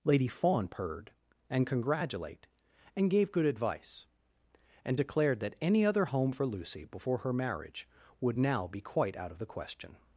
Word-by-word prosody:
Lady 140 Hz, -4 st, +5 dB
Fawn 120 Hz, -, +2 dB
purred, -, -, -7 dB, 0.4 s
and 130 Hz, 0 st, +3 dB
congratulate, 135 Hz, +3 st, -2 dB, 0.5 s
and 195 Hz, -1 st, +4 dB
gave 200 Hz, +1 st, +4 dB
good 170 Hz, -3 st, +3 dB
advice, 115 Hz, -7 st, -2 dB, 0.8 s
and 130 Hz, -, 0 dB
declared 145 Hz, -2 st, +2 dB
that 105 Hz, -2 st, -4 dB
any 210 Hz, +6 st, +5 dB
other 210 Hz, -2 st, +4 dB
home 130 Hz, -4 st, +1 dB
for 135 Hz, +1 st, -1 dB
Lucy 100 Hz, -9 st, -5 dB
before 130 Hz, -1 st, -3 dB
her 130 Hz, +1 st, -2 dB
marriage 125 Hz, -2 st, -3 dB, 0.3 s
would 125 Hz, -1 st, 0 dB
now 130 Hz, -7 st, +2 dB
be 100 Hz, +3 st, -9 dB
quite 100 Hz, -1 st, -1 dB
out 90 Hz, -1 st, -8 dB
of -, -, -16 dB
the -, -, -6 dB
question. -, -, -10 dB
130 Hz, 165 wpm, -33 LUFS, 115-155 Hz, 0.8 s, Lady